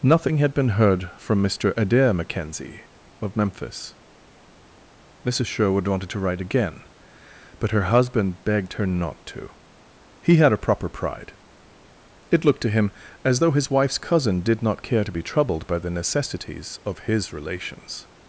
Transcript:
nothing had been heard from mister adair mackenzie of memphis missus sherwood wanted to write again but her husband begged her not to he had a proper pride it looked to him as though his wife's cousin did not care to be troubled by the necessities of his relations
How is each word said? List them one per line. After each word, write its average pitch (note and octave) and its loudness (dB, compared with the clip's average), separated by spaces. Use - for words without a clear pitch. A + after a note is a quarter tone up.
nothing D#3 4
had C#3+ 2
been A#2+ 2
heard F#2 4
from G2+ 2
mister G2 0
adair A2+ 4
mackenzie E2 -6
of G2+ -6
memphis - -4
missus B2 -2
sherwood G2 0
wanted F#2+ -2
to G#2+ -6
write F#2 -2
again F#2+ -2
but G#2+ -2
her G#2 2
husband G#2+ 0
begged G#2 -2
her G2+ -2
not F2 -4
to - -14
he E3+ 6
had D3 6
a - -2
proper G2 0
pride - -8
it E3 2
looked D3+ 2
to A2+ 0
him G#2+ 2
as B2+ 2
though E3 4
his C3+ 0
wife's C3+ 0
cousin B2 0
did A2 0
not A2 -2
care A2+ 0
to G2+ -4
be E2+ -4
troubled F#2+ -2
by F2 -2
the F2 -4
necessities E2 -6
of G2+ -8
his A2 -2
relations - -12